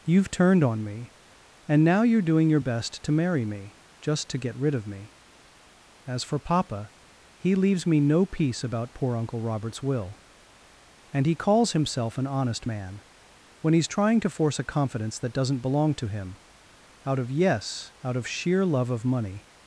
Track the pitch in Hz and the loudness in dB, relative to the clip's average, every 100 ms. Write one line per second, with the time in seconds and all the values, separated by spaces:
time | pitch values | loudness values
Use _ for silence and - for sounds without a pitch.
0 | - 180 185 - 180 190 135 110 107 104 | 4 4 4 2 4 6 4 0 -6 -10
1 | 120 - - - - - - 151 160 185 | -14 -18 -20 -20 -20 -18 2 4 6 6
2 | 240 226 165 160 160 151 127 117 - - | 4 4 4 4 4 4 2 -4 -6 -8
3 | - 156 175 165 107 101 101 - - - | -2 0 2 0 -2 -6 -14 -20 -20 -8
4 | - 151 - 135 120 117 143 135 104 98 | -4 -4 -4 -6 -6 -2 0 0 -6 -12
5 | 104 - - - - - - - - - | -14 -20 -20 -20 -20 -20 -20 -20 -20 -18
6 | - 123 - - - 175 - 101 107 - | -8 -8 -4 -6 0 0 0 -8 -12 -18
7 | - - - - 175 196 190 190 170 156 | -20 -20 -20 -4 0 2 2 2 2 4
8 | 143 156 196 - 143 117 123 113 120 - | 4 4 2 0 -2 -2 -6 -6 -8 -4
9 | 131 117 113 117 113 113 113 - 135 131 | -2 -2 -4 -4 -4 -4 -6 -6 -4 -2
10 | 92 101 - - - - - - - - | -4 -12 -20 -20 -20 -20 -20 -20 -20 -20
11 | - 139 143 165 - 214 233 165 139 - | -6 0 0 0 2 2 4 0 0 -2
12 | 113 - 135 135 127 113 120 107 92 101 | -4 -4 -4 -2 -2 -2 -6 -8 -10 -14
13 | - - - - - - 160 165 147 - | -18 -20 -20 -20 -20 -4 2 2 2 0
14 | 208 226 185 - 156 139 131 151 139 110 | 2 2 0 0 0 0 -4 -2 -2 -2
15 | 110 - 123 135 131 139 131 143 151 143 | -6 -6 -6 -2 -2 -2 0 2 2 0
16 | 110 104 92 95 - - - - - - | -4 -6 -8 -14 -20 -20 -20 -20 -20 -12
17 | 135 135 123 139 185 117 - - - - | -4 -4 -2 0 2 0 -4 -12 -14 -10
18 | 127 127 117 - 175 185 190 135 123 120 | -4 -4 -4 -4 0 0 2 0 0 -2
19 | 123 127 104 98 - - | 0 -2 -2 -8 -16 -20